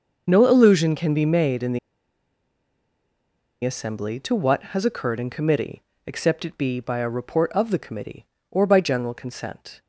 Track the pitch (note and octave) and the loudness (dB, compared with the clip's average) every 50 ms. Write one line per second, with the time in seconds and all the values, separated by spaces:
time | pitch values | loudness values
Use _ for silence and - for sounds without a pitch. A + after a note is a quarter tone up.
0 | _ _ _ _ _ - F3+ G3 A#3+ - C4 B3+ A#3+ G#3+ G3 D#3 E3 D#3+ D#3 D3 | _ _ _ _ _ 2 6 6 6 6 8 8 8 8 8 6 2 0 0 0
1 | F3 D#3 D3 D#3 D3+ D#3 E3 E3+ D#3+ C#3 B2+ A#2+ B2 B2 B2 B2 _ _ _ _ | -2 -2 0 0 0 2 2 2 2 0 -2 -2 -4 -4 -4 -4 _ _ _ _
2 | _ _ _ _ _ _ _ _ _ _ _ _ _ _ _ _ _ _ _ _ | _ _ _ _ _ _ _ _ _ _ _ _ _ _ _ _ _ _ _ _
3 | _ _ _ _ _ _ _ _ _ _ _ _ B2 B2+ - - - A2+ A2 G2 | _ _ _ _ _ _ _ _ _ _ _ _ -6 -6 -6 -6 -8 -8 -6 -6
4 | G2+ G#2+ A2+ B2+ - - B3 G#3+ D#3 C3 C3+ - - - - G3 F#3 A#3 A#3 - | -6 -8 -8 -8 -4 -4 -2 0 2 0 0 0 -2 -8 -6 -4 -4 -2 -4 -2
5 | - B2 A#2 A2 B2 B2+ - - D3+ D#3 D3+ B2 A2 - - - _ _ _ _ | -4 -4 -4 -4 -6 -8 -6 -4 0 0 0 0 -2 -8 -10 -18 _ _ _ _
6 | _ - - - - E3 D#3 - - D#3+ - - C#3+ C3 B2+ B2 - - B2 A#2+ | _ -14 -14 -2 -2 -2 0 0 -8 -12 -6 -6 -4 -4 -4 -6 -6 -6 -6 -4
7 | A#2+ A#2+ A#2 B2 A#2+ - - D#3+ E3 - - F#3+ A3+ A#3 G3+ C#3+ - - A2+ G#2 | -4 -4 -6 -8 -8 -2 -2 -2 0 0 0 -2 -2 -2 -4 -6 -6 -10 -12 -10
8 | G2+ - - - _ _ _ _ _ _ - F#3+ G3+ F3+ G3+ F#3+ F3 - C3 B2 | -10 -12 -14 -16 _ _ _ _ _ _ -2 -2 2 4 4 2 4 2 -2 -2
9 | A#2+ A#2+ A#2+ - - B2+ - - - G#2+ - - _ - - _ _ | -4 -6 -8 -10 -12 -12 -12 -10 -12 -12 -12 -14 _ -20 -20 _ _